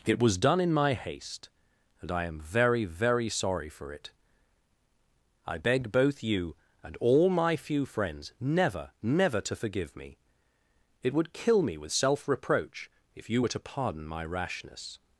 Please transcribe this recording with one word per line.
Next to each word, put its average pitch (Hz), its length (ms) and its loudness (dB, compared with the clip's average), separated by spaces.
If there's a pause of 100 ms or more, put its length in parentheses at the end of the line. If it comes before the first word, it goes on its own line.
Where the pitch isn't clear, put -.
'It 110 160 2
was 113 180 4
done 139 220 4
in 180 140 2
my 143 220 2
haste, - 540 -12 (520)
and 82 100 -8
I 87 140 -2
am 80 140 -8
very, 117 460 2
very 113 440 0
sorry 90 400 -4
for 71 240 -14
it! - 160 -18 (1400)
I 82 140 -6
beg 120 340 0
both 139 320 2
you 95 320 0 (260)
and - 160 -14
all 143 320 6
my 165 280 2
few 143 280 -2
friends 80 540 -4
never, 131 520 0 (120)
never 135 380 4
to - 160 -6
forgive 95 400 -4
me! 69 200 -16 (840)
It 131 100 0
would 160 200 0
kill 220 300 4
me 90 140 -2
with 76 140 -10
self - 380 0
reproach - 600 -2 (240)
if - 160 -18
you 120 140 2
were 117 80 2
to - 120 -4
pardon 87 460 -6
my 80 200 -6
rashness!' - 720 -8 (220)